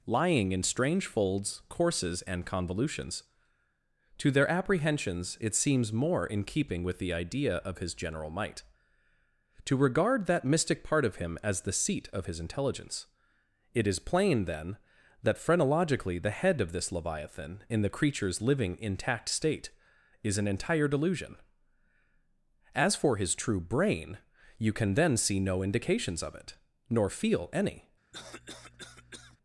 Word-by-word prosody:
Lying 155 Hz, -, +3 dB
in 95 Hz, -1 st, -1 dB
strange 130 Hz, -, +2 dB
folds, 100 Hz, -, -1 dB
courses, 90 Hz, -, 0 dB
and 90 Hz, -1 st, -5 dB
convolutions, 95 Hz, -, -3 dB, 0.9 s
to 145 Hz, -, +3 dB
their 140 Hz, +1 st, +5 dB
apprehensions, 155 Hz, -, 0 dB
it 110 Hz, -1 st, -1 dB
seems 125 Hz, -6 st, +4 dB
more 150 Hz, +11 st, +1 dB
in 105 Hz, -2 st, -3 dB
keeping 100 Hz, -, -2 dB
with 90 Hz, 0 st, -4 dB
the 90 Hz, -2 st, -3 dB
idea 85 Hz, +12 st, -1 dB
of 95 Hz, -3 st, -8 dB
his 85 Hz, -3 st, -5 dB
general 80 Hz, -2 st, -7 dB
might 80 Hz, -, -6 dB, 1.0 s
to 135 Hz, -, +2 dB
regard 175 Hz, -, +3 dB
that 175 Hz, -5 st, +2 dB
mystic 165 Hz, +4 st, +3 dB
part 155 Hz, 0 st, +3 dB
of -, -, -1 dB
him 85 Hz, -1 st, -7 dB
as 100 Hz, -2 st, -1 dB
the 100 Hz, -, -4 dB
seat 95 Hz, -, +1 dB
of -, -, -6 dB
his 85 Hz, -, -6 dB
intelligence. 80 Hz, -1 st, -4 dB, 0.7 s
It 115 Hz, -4 st, +1 dB
is 100 Hz, -, +1 dB
plain, 180 Hz, -, +3 dB
then, 85 Hz, +3 st, -7 dB, 0.5 s
that -, -, +2 dB
phrenologically 150 Hz, -, +2 dB
the 105 Hz, +4 st, -1 dB
head 185 Hz, -, +2 dB
of 90 Hz, -6 st, -1 dB
this 90 Hz, +1 st, -3 dB
Leviathan, 85 Hz, +2 st, -8 dB
in 110 Hz, -, +1 dB
the 100 Hz, -, +1 dB
creature's 105 Hz, -, 0 dB
living 115 Hz, -8 st, +1 dB
intact 100 Hz, -4 st, -3 dB
state, -, -, 0 dB, 0.5 s
is 105 Hz, -1 st, 0 dB
an 105 Hz, -1 st, +1 dB
entire 145 Hz, -, +1 dB
delusion. 155 Hz, +5 st, -1 dB, 1.4 s
As -, -, +4 dB
for -, -, +3 dB
his -, -, +1 dB
true 100 Hz, -5 st, -1 dB
brain, 85 Hz, -, 0 dB, 0.4 s
you 110 Hz, -1 st, +1 dB
can 100 Hz, -2 st, 0 dB
then 155 Hz, -, +5 dB
see 105 Hz, -3 st, +3 dB
no 95 Hz, -1 st, 0 dB
indications 120 Hz, -, 0 dB
of -, -, -8 dB
it, -, -, -16 dB, 0.3 s
nor 115 Hz, -4 st, +3 dB
feel 220 Hz, -2 st, 0 dB
any. -, -, -3 dB
105 Hz, 145 wpm, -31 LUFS, 90-150 Hz, 1.4 s, their